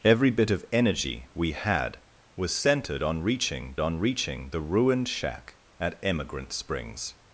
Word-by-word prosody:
Every 115 +5 +8
bit 115 -2 +3
of 100 -3 0
energy 115 - +2
we 85 -1 0
had 75 - -1 0.4
was 90 -2 -1
centered 140 - +2
on 80 +1 0
reaching 110 - -1
on 80 +1 0
reaching 115 - -1
the 85 - -3
ruined 120 +11 +3
shack - - -4 0.2
at - - -2
Emigrant 65 0 -3
Springs. - - -5
100 Hz, 145 wpm, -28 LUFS, 80-125 Hz, 0.4 s, Every